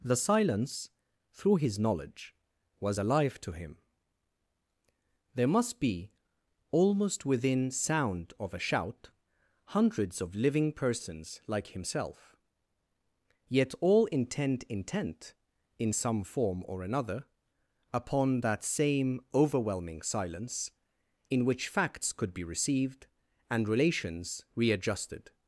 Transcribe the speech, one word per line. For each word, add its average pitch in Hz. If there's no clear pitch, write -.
The 123
silence, 143
through 202
his 131
knowledge, 104
was 101
alive 127
to -
him. 80
There 123
must 233
be, 101
almost 202
within 131
sound 120
of 101
a -
shout, 110
hundreds 190
of 92
living 147
persons 113
like 107
himself, -
yet 131
all 208
intent 135
intent, 104
in 110
some 110
form 95
or 92
another, 113
upon 135
that 110
same 139
overwhelming 104
silence 98
in 127
which 127
facts -
could 92
be 87
received 131
and 113
relations 104
readjusted. 104